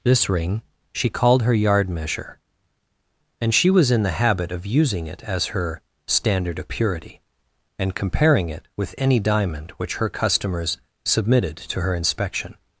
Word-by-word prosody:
This 125 -3 +4
ring 95 +3 -1 0.3
she - - 0
called 125 +1 +4
her 120 +2 +3
yard 100 -3 +3
measure; 80 -3 -5 1.0
and 115 -1 0
she 180 - +6
was 180 -9 +5
in 115 -3 +3
the 95 - 0
habit 95 -7 +1
of 90 +1 -7
using 105 - +1
it 80 - -12
as - - -1
her 85 -2 -4 0.3
Standard 90 -4 +1
of - - -9
purity, 95 -8 -4 0.6
and 95 -1 -2
comparing 100 - +2
it 80 +3 -9
with 100 -3 -5
any 135 -2 +3
diamond 95 -7 -1
which - - -4
her - - -1
customers 85 -4 0 0.3
submitted 110 -7 +2
to 95 - -5
her 90 +1 -1
inspection. 80 -4 -2
100 Hz, 160 wpm, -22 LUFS, 85-115 Hz, 1.0 s, she